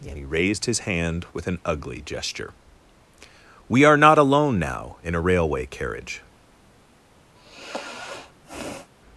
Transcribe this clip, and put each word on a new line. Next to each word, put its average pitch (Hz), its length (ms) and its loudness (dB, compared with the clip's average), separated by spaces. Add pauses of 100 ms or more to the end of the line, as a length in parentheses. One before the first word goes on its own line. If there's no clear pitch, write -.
and 69 100 -12
he 71 80 -12
raised 85 420 0
his 117 140 -2
hand 85 540 -4
with - 140 -8
an 90 180 -4
ugly 65 360 -6
gesture. - 520 -10 (1120)
"We 131 160 6
are 151 140 8
not 151 200 8
alone 143 400 4
now 64 460 -6
in 85 100 -4
a 85 60 0
railway 82 460 0
carriage. - 560 -10 (3000)